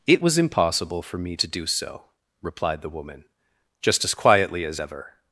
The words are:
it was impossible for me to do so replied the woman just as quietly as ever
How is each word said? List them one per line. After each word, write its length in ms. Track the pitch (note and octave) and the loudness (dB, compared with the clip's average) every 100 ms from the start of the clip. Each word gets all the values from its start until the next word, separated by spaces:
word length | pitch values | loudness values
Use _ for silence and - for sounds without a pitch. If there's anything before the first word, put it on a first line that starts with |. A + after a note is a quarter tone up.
| - | 6
it 160 | F#3 | 4
was 160 | E3+ D#3+ | 6 2
impossible 640 | E3+ - E2+ - E2 F2 | 2 2 2 0 -4 -8
for 140 | - F2+ | -8 -8
me 200 | F2+ E2+ | -6 -4
to 100 | E2+ | -4
do 200 | F2+ D#2+ | -4 -4
so 380 | - - - _ _ _ _ | -6 -6 -14 _ _ _ _
replied 400 | E2+ - E2 D#2 | -12 -4 -4 -2
the 80 | D#2+ | -8
woman 360 | D#2+ D2 C#2+ _ _ _ _ _ _ | -10 -12 -16 _ _ _ _ _ _
just 240 | - - | 2 2
as 100 | - | -2
quietly 500 | - B2 G2+ F2+ F2 | 2 6 6 4 -2
as 160 | D#2 D#2 | -4 -6
ever 340 | D2+ D2 - _ _ | -8 -10 -16 _ _